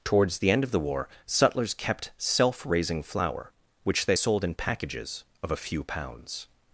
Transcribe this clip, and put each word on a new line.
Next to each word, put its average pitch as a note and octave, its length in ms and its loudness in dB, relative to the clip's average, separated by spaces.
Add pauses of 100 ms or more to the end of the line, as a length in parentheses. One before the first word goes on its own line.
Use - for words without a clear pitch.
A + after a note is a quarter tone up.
Towards G2+ 360 4
the G2 100 4
end B2 140 4
of B2 80 -4
the G2 80 2
war C#2+ 280 -2 (200)
sutlers - 500 2
kept - 400 -4
self - 480 0
raising E2+ 380 2
flour, - 480 -4 (320)
which - 240 0
they A2+ 100 4
sold G#2 300 2
in F2 80 -2
packages - 720 -6 (180)
of D#2 80 -4
a D2+ 80 0
few D2+ 240 -4
pounds. - 640 -10 (260)